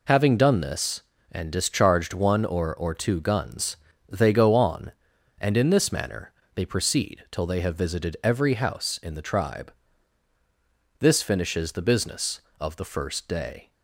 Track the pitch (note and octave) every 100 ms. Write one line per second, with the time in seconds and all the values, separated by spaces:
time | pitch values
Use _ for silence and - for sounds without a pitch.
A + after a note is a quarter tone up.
0 | - C#3 C#3+ A2+ C#3 G#2+ C#2 C#2+ - -
1 | _ _ _ - D#2+ E2+ - - G2 F2
2 | E2 F2+ G2 G#2 A2+ F2 D#2+ - E2 -
3 | - F2+ D#2 G#2 - A1+ - - _ _
4 | _ F#2+ A2 G#2+ A2 A#2 G2+ E2 - _
5 | _ _ _ _ G#2 G#2+ C#3+ G3 - G2
6 | - A1 - _ _ - F#2 F#2+ - D3
7 | - - - - F2 F2+ F2 E2+ F2 E2+
8 | E2+ D#2+ A2 A#2+ C#3+ A#2 A#2+ - - -
9 | F2 D#2 - G#2 D#2 - - _ _ _
10 | _ _ _ _ _ _ _ _ _ _
11 | D3+ D#3 - G2 E2+ E2+ E2 - F2 A#2+
12 | E2+ - - - _ _ D#2 - - -
13 | C#2 - - E2+ B1 G#1 _ _